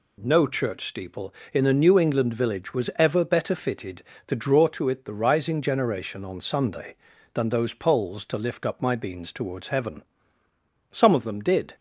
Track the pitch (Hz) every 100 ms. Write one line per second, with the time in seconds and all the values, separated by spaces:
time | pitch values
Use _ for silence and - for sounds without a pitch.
0 | _ - 110 160 139 - 120 92 - -
1 | 90 - 95 - - 139 135 135 165 196
2 | 160 139 123 113 120 98 - 127 117 -
3 | 160 175 170 165 - 180 - 101 98 87
4 | - - - 123 139 143 160 - 135 131
5 | - 104 117 156 151 160 143 135 123 95
6 | - 101 95 92 - 151 127 78 - -
7 | _ _ _ - 110 117 117 - 165 135
8 | 95 104 - 110 117 - 117 - 127 123
9 | 104 90 85 - 104 92 - 135 110 78
10 | _ _ _ _ _ _ _ _ _ -
11 | 226 147 110 104 104 185 73 -